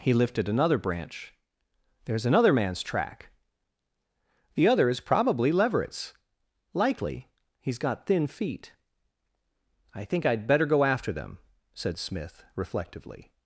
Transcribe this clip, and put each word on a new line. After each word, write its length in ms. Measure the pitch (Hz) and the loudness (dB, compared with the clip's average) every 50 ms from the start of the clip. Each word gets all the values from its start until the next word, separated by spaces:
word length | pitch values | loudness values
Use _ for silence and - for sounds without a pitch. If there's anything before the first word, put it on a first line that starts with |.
He 120 | - 131 123 | 2 4 4
lifted 360 | 117 120 117 - 117 98 98 | 4 2 2 0 -2 -2 0
another 280 | 104 123 151 170 156 | 0 2 2 2 2
branch. 560 | 107 90 95 85 87 80 - - - - - _ _ _ _ _ _ _ _ _ _ _ _ _ _ _ | 0 0 -4 -4 -4 -6 -10 -12 -16 -16 -18 _ _ _ _ _ _ _ _ _ _ _ _ _ _ _
"There's 200 | - 110 110 107 | -4 -4 -2 2
another 260 | 120 147 214 233 208 | 2 4 6 6 6
man's 300 | 147 120 104 92 90 - | 4 4 2 0 -2 -6
track!" 500 | - - - 104 76 - - _ - - _ _ _ _ _ _ _ _ _ _ _ _ _ _ _ _ _ _ _ _ _ _ _ _ _ | -8 -4 -4 -4 -4 -4 -10 _ -20 -20 _ _ _ _ _ _ _ _ _ _ _ _ _ _ _ _ _ _ _ _ _ _ _ _ _
"The 120 | - 151 | 2 4
other 220 | 208 254 208 135 123 | 4 4 4 4 2
is 100 | 127 - | 2 -2
probably 520 | - - 139 180 240 262 156 120 117 143 | 0 0 2 2 2 0 0 2 2 2
Leverett's." 640 | 165 185 208 247 196 120 78 - - - - - _ _ _ _ _ _ _ _ _ _ _ _ _ | 4 2 2 2 0 -2 -2 -4 -10 -14 -14 -16 _ _ _ _ _ _ _ _ _ _ _ _ _
"Likely. 560 | 165 208 262 269 - - 78 65 62 - _ _ _ _ _ _ _ | 0 0 0 0 -2 -4 -6 -6 -8 -12 _ _ _ _ _ _ _
He's 180 | _ 135 120 | _ -6 -4
got 300 | - - 135 110 - _ | -2 -2 -4 -4 -4 _
thin 200 | - 196 175 147 | 0 2 2 2
feet." 460 | 139 - - 220 170 - - - - _ _ _ _ _ _ _ _ _ _ _ _ _ _ _ _ _ _ _ _ _ _ _ _ _ | -2 -4 -6 -6 -6 -6 -10 -14 -20 _ _ _ _ _ _ _ _ _ _ _ _ _ _ _ _ _ _ _ _ _ _ _ _ _
"I 100 | 98 101 | -12 -6
think 220 | - 180 175 156 | -4 -4 0 2
I'd 220 | 147 117 110 104 | 0 0 0 2
better 180 | 117 139 151 160 | 2 2 2 4
go 180 | 143 156 143 139 | 2 4 4 4
after 300 | 135 135 127 - - 87 | 2 0 -2 -2 -6 -6
them," 240 | 73 60 50 - - _ _ _ _ _ _ _ | -6 -8 -10 -14 -18 _ _ _ _ _ _ _
said 240 | - - 95 85 | -6 -6 -6 -6
Smith, 480 | - - - 95 87 73 76 _ - - _ _ | -6 -8 -8 -8 -8 -8 -10 _ -20 -20 _ _
reflectively. 760 | - 92 - - 92 85 - - 85 - - - - - _ _ _ _ | -8 -8 -4 -6 -6 -6 -6 -14 -16 -16 -16 -16 -16 -18 _ _ _ _